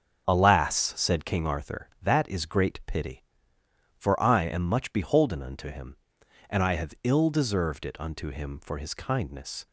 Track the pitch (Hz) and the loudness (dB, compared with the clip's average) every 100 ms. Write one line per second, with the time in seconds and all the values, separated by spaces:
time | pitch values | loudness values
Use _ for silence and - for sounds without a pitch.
0 | _ _ - 92 98 92 73 - - - | _ _ 0 6 8 6 4 -2 -4 -4
1 | - 82 - 90 80 71 - - - _ | 0 0 0 -4 -2 -4 -6 -10 -12 _
2 | 95 143 - 90 80 101 95 - - 82 | 0 0 0 -6 0 2 2 0 -4 -4
3 | 71 65 _ _ _ _ _ _ _ _ | -4 -10 _ _ _ _ _ _ _ _
4 | 101 95 117 113 82 87 87 120 - 110 | 0 2 4 4 2 -2 0 0 0 -4
5 | 85 151 147 78 65 67 71 73 65 - | 2 4 4 -2 -8 -10 -10 -10 -12 -16
6 | _ _ _ _ - 101 92 85 80 - | _ _ _ _ -4 0 2 0 -4 -4
7 | 120 143 160 151 127 101 82 76 71 - | 0 2 4 2 2 2 0 -2 -8 -8
8 | 78 76 78 71 71 69 - 73 73 - | -8 -6 -8 -6 -8 -8 -8 -8 -6 -10
9 | - 131 73 139 - - - | -4 -2 -2 -8 -12 -14 -14